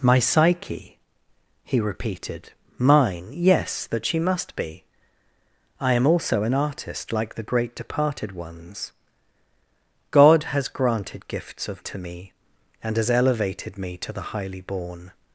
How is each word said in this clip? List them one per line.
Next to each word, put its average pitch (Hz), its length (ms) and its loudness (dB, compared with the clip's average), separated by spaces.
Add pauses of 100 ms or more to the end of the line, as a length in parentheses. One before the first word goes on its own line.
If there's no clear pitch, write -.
"My 127 140 6
Psyche," 156 800 2 (640)
he - 160 0
repeated, 104 720 -6 (260)
"mine, 120 540 4
yes, 170 520 2
that - 180 -4
she - 140 -2
must 170 380 -2
be! 82 280 -8 (960)
I 131 140 2
am 123 140 4
also 151 340 2
an 117 140 0
artist 139 580 -4
like 110 220 -2
the 110 100 -8
great 120 300 -2
departed 139 560 -4
ones! 85 600 -12 (1160)
God 147 440 8
has 139 140 -2
granted 117 580 -2
gifts - 400 -8
of 95 160 -10
to - 200 -10
me, 87 340 -10 (480)
and 110 140 -4
has 110 160 0
elevated 113 680 0
me 90 200 -6
to - 160 -10
the 98 180 -8
highly 95 300 -6
born!" 90 500 -8 (240)